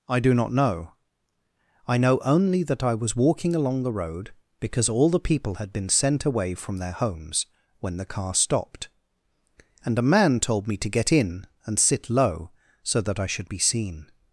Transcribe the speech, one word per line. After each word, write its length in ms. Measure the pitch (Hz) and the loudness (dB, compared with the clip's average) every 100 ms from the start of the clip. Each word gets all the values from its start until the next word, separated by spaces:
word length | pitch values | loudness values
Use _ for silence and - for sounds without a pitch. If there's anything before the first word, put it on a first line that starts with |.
| - | 0
"I 120 | 127 | 2
do 140 | 127 | 4
not 180 | 123 110 | 4 2
know. 420 | 123 135 85 87 _ _ _ _ _ _ _ _ _ - | 2 2 0 -8 _ _ _ _ _ _ _ _ _ -2
I 100 | 123 | 2
know 220 | 127 131 | 4 4
only 440 | 131 156 190 180 | 4 4 4 0
that 200 | 165 135 | 0 -2
I 100 | 127 | 0
was 200 | 110 113 | -2 -2
walking 400 | 117 139 165 175 | 2 2 2 0
along 280 | 170 135 131 | 0 0 0
the 80 | 127 | -2
road, 400 | 104 82 82 107 - _ _ | -4 -6 -8 -12 -18 _ _
because 300 | 113 - 117 | -4 -2 0
all 200 | 113 160 | 2 4
the 100 | 170 | 2
people 360 | - 156 110 | 0 -2 -2
had 180 | 90 101 | -6 -6
been 160 | 104 95 | -6 -2
sent 360 | - 139 143 | 0 2 0
away 300 | 147 117 92 | 0 -2 -4
from 220 | 90 - 95 | -6 -8 -6
their 140 | 90 | -8
homes, 540 | 90 120 82 80 82 - _ _ _ | -4 -4 -4 -6 -6 -6 _ _ _
when 180 | 98 87 | -8 -8
the 80 | |
car 280 | 95 - 95 | -6 -6 -4
stopped, 540 | 92 - 123 - - - _ _ _ _ _ _ _ _ _ | -2 0 -2 -4 -16 -18 _ _ _ _ _ _ _ _ _
and 140 | - 113 | -2 0
a 60 | |
man 360 | 123 196 185 120 | 4 4 4 2
told 280 | - 107 104 | 0 0 -2
me 100 | 101 | -4
to 120 | 107 | -2
get 220 | 117 - | 0 4
in 360 | 160 98 87 - _ | 2 2 -4 -14 _
and 140 | - 104 | -6 0
sit 300 | - 131 - | 2 0 0
low, 420 | 120 123 82 82 _ _ _ | 2 2 0 -12 _ _ _
so 180 | - 120 | -2 -2
that 180 | 101 98 | -2 -4
I 80 | 95 | -4
should 220 | - 92 | -6 -8
be 100 | 95 | -2
seen. 540 | - 117 104 80 76 _ _ | -2 -2 -6 -10 -16 _ _